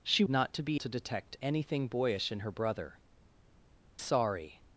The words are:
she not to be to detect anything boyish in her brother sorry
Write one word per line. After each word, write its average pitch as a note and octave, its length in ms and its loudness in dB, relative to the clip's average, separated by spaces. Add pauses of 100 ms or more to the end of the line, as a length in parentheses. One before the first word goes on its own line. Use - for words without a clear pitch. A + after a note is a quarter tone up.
she - 260 4
not C3+ 260 2
to D#3 80 -4
be D3 180 0
to C#3+ 140 -2
detect A2+ 520 -6
anything C#3+ 460 0
boyish A#2+ 440 0
in G#2 100 -4
her G#2 100 -4
brother G2+ 480 -4 (960)
sorry G2+ 680 0 (140)